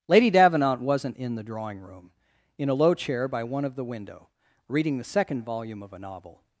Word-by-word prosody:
Lady 215 +7 +7
Davenant 160 - +5
wasn't 135 -1 -2
in 125 -2 -6
the 110 - -9
drawing 110 -2 -9
room, 95 -1 -20 0.5
in 140 -2 -3
a - - +2
low 155 +6 +5
chair 135 -6 -3
by 125 -3 -5
one 140 +4 -4
of 135 -2 -7
the 135 - -7
window, 115 -5 -12 0.4
reading 150 +2 -1
the 120 - -8
second 145 - -2
volume 115 -2 -8
of 100 -1 -18
a 90 - -16
novel. 90 -3 -16
125 Hz, 210 wpm, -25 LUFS, 110-140 Hz, 0.5 s, Lady